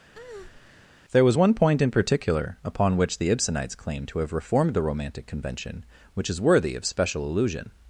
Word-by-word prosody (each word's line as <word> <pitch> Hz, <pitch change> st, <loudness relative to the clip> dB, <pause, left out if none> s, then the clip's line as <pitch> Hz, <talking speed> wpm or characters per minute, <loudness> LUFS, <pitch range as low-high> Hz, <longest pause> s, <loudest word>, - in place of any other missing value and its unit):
There 130 Hz, 0 st, +7 dB
was 125 Hz, +2 st, +5 dB
one 190 Hz, +6 st, +6 dB
point 155 Hz, -8 st, +3 dB
in 130 Hz, -4 st, +3 dB
particular 85 Hz, -, 0 dB
upon 100 Hz, -2 st, 0 dB
which 90 Hz, 0 st, 0 dB
the 85 Hz, +2 st, -1 dB
Ibsenites 80 Hz, -, -1 dB
claimed 70 Hz, -1 st, -9 dB
to 80 Hz, -, -8 dB
have 80 Hz, -1 st, -4 dB
reformed 130 Hz, -, 0 dB
the -, -, +1 dB
romantic 75 Hz, -2 st, -6 dB
convention 70 Hz, -4 st, -9 dB, 0.3 s
which -, -, -4 dB
is -, -, -4 dB
worthy -, -, +4 dB
of 60 Hz, -, -10 dB
special 75 Hz, -, -1 dB
allusion. 100 Hz, -, -3 dB
90 Hz, 175 wpm, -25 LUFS, -, 0.3 s, There